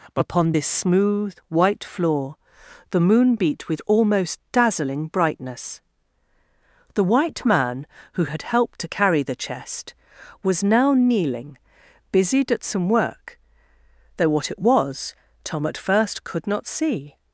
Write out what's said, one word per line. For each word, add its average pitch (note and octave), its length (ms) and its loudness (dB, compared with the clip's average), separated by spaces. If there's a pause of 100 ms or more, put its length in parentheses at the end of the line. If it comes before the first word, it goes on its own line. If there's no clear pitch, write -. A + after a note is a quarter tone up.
(140)
Upon E3+ 380 0
this D#3 160 -2
smooth, G3+ 680 0 (120)
white F3+ 360 0
floor D3+ 520 -2 (540)
the F3+ 100 2
moon A#3 360 6
beat D#3 320 -2
with D#3 180 -2
almost G#3 540 2 (120)
dazzling D#3 560 0
brightness. D3+ 760 -4 (1120)
The G3+ 80 2
white B3+ 420 0
man C3+ 400 2 (280)
who E3+ 120 0
had C#3+ 160 -8
helped - 380 -2
to E3+ 80 -8
carry F3+ 340 0
the C3 140 -4
chest - 580 -12 (500)
was F#3+ 200 0
now A#3+ 300 4
kneeling, F#3+ 640 0 (540)
busied B3+ 400 2
at - 120 -2
some F3+ 260 -2
work, G3+ 500 -2 (760)
though D#3+ 140 2
what D3+ 200 -2
it - 100 -10
was F3 540 0 (300)
Tom D3+ 220 -4
at - 120 -4
first G3+ 460 -2
could - 220 -8
not G#3 220 -4
see. D#3+ 480 -6 (180)